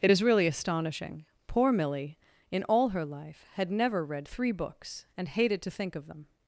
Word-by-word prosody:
It 195 - +8
is 200 +1 +8
really 220 -7 +6
astonishing. 160 0 -3 0.2
Poor 255 +3 +4
Milly, 145 - -2 0.3
in 190 +1 0
all 235 +3 +4
her 175 -4 -2
life, 150 +1 -13
had 190 -2 -2
never 205 -5 +1
read 145 -1 -7
three 245 +11 -2
books, 190 -8 -7
and 180 -1 -5
hated 205 +2 +2
to 185 - -5
think 185 -1 -6
of 155 -1 -10
them. 150 -1 -16
180 Hz, 195 wpm, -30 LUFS, 155-215 Hz, 0.3 s, It